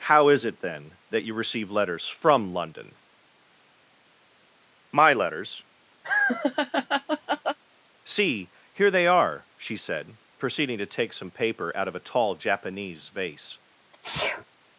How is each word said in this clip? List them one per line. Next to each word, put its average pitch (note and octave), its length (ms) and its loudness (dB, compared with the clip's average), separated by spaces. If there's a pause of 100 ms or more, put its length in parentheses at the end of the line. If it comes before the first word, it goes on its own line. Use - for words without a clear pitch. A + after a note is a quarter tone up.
"How D3+ 240 8
is C3 160 6
it, - 160 -4
then, D#2+ 360 -8 (140)
that A2 120 0
you A2 100 -6
receive A2 360 -4
letters G2 380 0
from A#2+ 460 2
London?" D#2 440 -8 (1900)
"My D3 220 8
letters?... F#2 500 -2 (2500)
See, C3 460 -2 (220)
here G3+ 180 2
they F3+ 160 2
are!" B2+ 500 2
she - 200 -10
said, F2 420 -8 (200)
proceeding B2+ 400 -2
to G2+ 80 -4
take - 260 -4
some F#2 180 -12
paper A2 460 -4
out G2 100 -2
of F2+ 80 -6
a F2+ 60 -8
tall A2 340 -2
Japanese F#2+ 760 -6
vase. F2+ 480 -8 (1200)